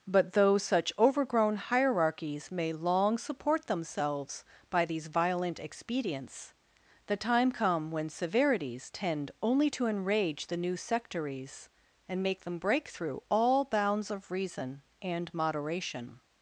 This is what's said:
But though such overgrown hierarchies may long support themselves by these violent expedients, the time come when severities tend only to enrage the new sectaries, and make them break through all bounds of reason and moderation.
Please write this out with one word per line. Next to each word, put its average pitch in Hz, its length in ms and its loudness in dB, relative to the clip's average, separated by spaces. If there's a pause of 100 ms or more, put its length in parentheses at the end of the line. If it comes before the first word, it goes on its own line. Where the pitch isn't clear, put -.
But 185 260 4
though 202 240 8
such 180 400 2
overgrown 233 600 4
hierarchies 175 920 0
may 165 220 -2
long 180 440 2
support 302 500 -2
themselves 147 760 -4 (260)
by 175 160 2
these 160 220 -6
violent 175 520 0
expedients, 165 960 -6 (540)
the 208 100 0
time 240 340 4
come 170 400 0
when 156 180 -2
severities 175 800 0
tend 151 420 -4 (100)
only 277 280 4
to 254 180 -2
enrage 196 600 0
the 175 120 -4
new 175 180 -2
sectaries, 147 960 -6 (380)
and 185 160 -2
make 190 180 -2
them 175 160 -6
break 220 300 0
through 156 420 -6
all 247 340 2
bounds 208 460 0
of 196 220 -8
reason 143 500 -6 (200)
and 170 320 -4
moderation. 151 840 -4 (220)